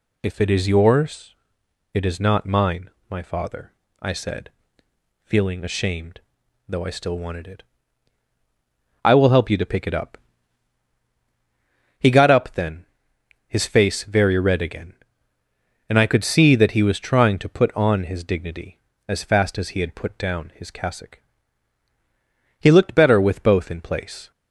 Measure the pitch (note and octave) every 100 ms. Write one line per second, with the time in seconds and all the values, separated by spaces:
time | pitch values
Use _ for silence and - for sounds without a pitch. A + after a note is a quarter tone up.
0 | _ _ G#2 - G2+ G2 G2 G2+ G#2+ C3
1 | D#3 - - _ _ _ _ _ _ G#2
2 | F#2 F2 G#2 G#2 G2+ G2 G2 E2+ F2+ _
3 | _ F#2 - E2+ - - - _ _ _
4 | F#2+ F2 - - - _ _ _ _ _
5 | _ _ _ A2 F#2+ F#2 F2 - G2+ E2
6 | E2 - _ _ _ _ - F#2 F2+ -
7 | F2+ F2 E2+ E2+ F2 F#2+ _ _ _ _
8 | _ _ _ _ _ _ _ _ _ _
9 | A2+ C3+ C3+ C3 A2 G2+ F2+ F#2+ - D#2+
10 | - _ _ _ _ _ _ _ _ _
11 | _ _ _ _ _ _ _ _ _ _
12 | C3+ C3 C#3+ C3 - - E2 E2 _ _
13 | _ _ _ _ _ A2 - A#2 G2+ -
14 | - G#2+ G2+ F#2 F#2+ F2+ E2+ D#2+ E2+ _
15 | _ _ _ _ _ _ _ _ _ A2
16 | A2 A2 - - D#3 B2 G#2 A2 G#2 F#2+
17 | - B2+ A#2 G2 G#2 - A#2+ - G#2+ G2+
18 | E2+ F#2 E2+ F2+ E2 F2 E2 _ _ _
19 | - G2 - G#2 F#2+ - F#2 F#2+ E2+ -
20 | - _ F#2+ F2 D#2+ _ F2 - F2 -
21 | - _ _ _ _ _ _ _ _ _
22 | _ _ _ _ _ _ D3+ E3 - -
23 | D3+ G#2+ G2 - A2+ F#2+ - E2 - D#2+
24 | - - - _ _